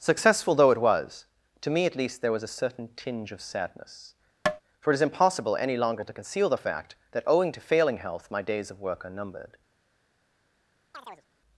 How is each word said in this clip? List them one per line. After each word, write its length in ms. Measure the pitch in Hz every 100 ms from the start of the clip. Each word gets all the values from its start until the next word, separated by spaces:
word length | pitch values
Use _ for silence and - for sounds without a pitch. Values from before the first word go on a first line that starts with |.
Successful 520 | - 156 220 208 -
though 160 | 147 139
it 100 | 113
was, 460 | 113 90 65 - - _ _ _
to 80 | 147
me 160 | 160
at 100 | 180
least 280 | 127 127 -
there 80 | 120
was 100 | 110
a 160 | 107 -
certain 320 | 127 123 113
tinge 360 | - 131 120 104
of 80 | 98
sadness, 760 | - 104 87 - - - - _ _ _ - - _ _
for 100 | -
it 60 | 139
is 60 |
impossible 540 | 147 - 185 180 110 101
any 200 | 131 123
longer 260 | 117 113
to 100 | -
conceal 380 | 110 101 196 196
the 80 | 123
fact 380 | 101 78 - - _
that, 100 | 120 -
owing 240 | 165 180
to 80 | -
failing 380 | - 160 156 107
health, 340 | 95 85 -
my 100 | 110
days 300 | 98 107 98
of 80 | 98
work 260 | 95 87 92
are 60 |
numbered. 440 | 95 101 90 - _ _ _ _ _ _ _ _ _ _ _ _ _ _ 302 254 175 _ _ _